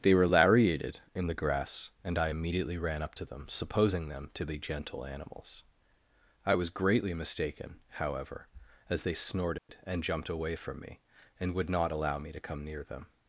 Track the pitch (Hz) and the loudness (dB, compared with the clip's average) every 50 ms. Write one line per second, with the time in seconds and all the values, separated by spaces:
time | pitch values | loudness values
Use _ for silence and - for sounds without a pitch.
0 | - 98 95 92 92 87 87 82 80 90 107 123 117 92 80 71 - - - - | 8 8 8 8 8 8 8 8 8 10 8 8 8 6 4 0 -4 -6 -8 -10
1 | - _ _ 92 90 82 82 - 80 73 71 71 69 - - - - - _ _ | -20 _ _ -2 -2 -2 -2 0 0 0 0 0 -2 -2 -4 -6 -6 -8 _ _
2 | - 90 87 85 80 80 78 80 80 85 87 92 80 69 87 85 82 82 78 76 | -6 -2 0 0 0 0 0 -2 -2 -2 0 -2 -2 -2 -4 -4 -2 -2 -2 -2
3 | 76 76 - - 82 - 60 69 71 - - - - - - 107 107 107 95 87 | -4 -6 -6 -10 -10 -10 -10 -12 -10 -6 -4 -4 -4 0 2 4 4 4 4 0
4 | 80 76 71 71 71 - _ - 87 76 78 73 - - 76 73 73 - - - | -2 -4 -8 -10 -10 -10 _ -6 -6 -4 -6 -8 -6 -6 -6 -6 -6 -8 -8 -8
5 | 64 69 69 69 - - - - - - - - - _ _ _ _ _ _ _ | -8 -8 -8 -10 -10 -12 -14 -14 -10 -10 -12 -12 -12 _ _ _ _ _ _ _
6 | _ _ _ _ _ _ _ _ _ 98 98 90 90 82 - - 95 95 107 120 | _ _ _ _ _ _ _ _ _ 0 2 2 2 -2 -2 0 2 4 4 4
7 | 104 95 85 82 78 - - - 80 73 71 - 69 69 - - _ _ - - | 2 0 -4 -2 -2 -2 0 0 -2 -2 -4 -8 -12 -14 -14 -16 _ _ -8 -4
8 | 78 73 69 67 69 - - - - _ _ - - - - _ _ - 90 85 | -4 -4 -4 -4 -6 -8 -12 -14 -14 _ _ -20 -20 -20 -20 _ _ -4 -4 -2
9 | - 92 82 - - - - 95 90 85 80 71 _ - - - - 92 92 85 | 0 -2 0 0 0 0 0 0 0 0 -2 -4 _ -12 -20 -16 -8 -4 -4 -2
10 | 80 - 82 80 80 - 85 80 80 80 82 - - - 69 71 78 - 85 - | -2 -2 -2 -2 -2 -4 -4 -2 -2 -4 -4 -4 -6 -10 -10 -10 -12 -14 -16 -18
11 | _ _ _ - - _ _ _ 92 90 87 92 87 80 90 87 85 82 80 76 | _ _ _ -20 -20 _ _ _ -4 -2 0 0 0 0 2 2 2 2 0 0
12 | 76 76 73 73 73 78 78 78 - - 78 71 73 76 78 76 71 - - - | 0 0 -2 -2 -6 -8 -10 -12 -8 -8 -8 -6 -6 -8 -8 -10 -10 -10 -12 -12
13 | - _ _ _ _ | -12 _ _ _ _